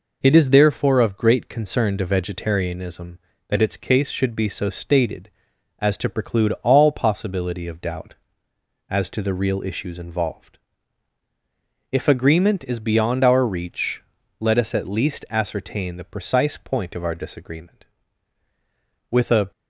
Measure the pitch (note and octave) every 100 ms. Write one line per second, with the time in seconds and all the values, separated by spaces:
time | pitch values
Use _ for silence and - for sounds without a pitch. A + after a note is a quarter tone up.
0 | _ _ C3+ D#3+ C3+ C3+ D3+ - C#3 C3
1 | A2 F#2+ A2+ A#2+ - - G#2+ - A2 G2
2 | F2+ F#2+ F2 F#2+ A2 G2+ F#2 F2+ F2+ -
3 | F2 F2 _ _ _ G#2 G#2+ - - C3
4 | D3 - B2 A2+ G#2+ - G2+ - - C#3+
5 | A#2 G2 - _ _ _ _ _ G#2 -
6 | B2 - - A#2 G#2+ G2+ A#2 C#3 D3+ -
7 | A#2 G2+ G2+ F2+ F2+ E2+ E2+ E2 E2+ E2
8 | - - _ _ _ _ _ _ _ G2
9 | F#2+ - F#2+ F#2 F#2+ F#2+ F#2 - F2+ F2
10 | E2+ E2+ E2 - _ _ _ _ _ _
11 | _ _ _ _ _ _ _ _ _ C3+
12 | - C3 C3 E3 G3 G3+ - A#2 G#2+ A2
13 | A2 B2+ B2+ B2+ B2 F2+ F2 - - -
14 | _ _ _ _ A2 A2+ A#2 A2 F2+ G#2
15 | C3 - - A2 G#2+ G2+ - G#2 F#2 F2
16 | - G2+ - B2+ D3 - - B2+ F2 F2
17 | E2+ D#2+ E2 - F2 E2 F2 _ _ _
18 | _ _ _ _ _ _ _ _ _ _
19 | _ A#2+ - A2+ G2 _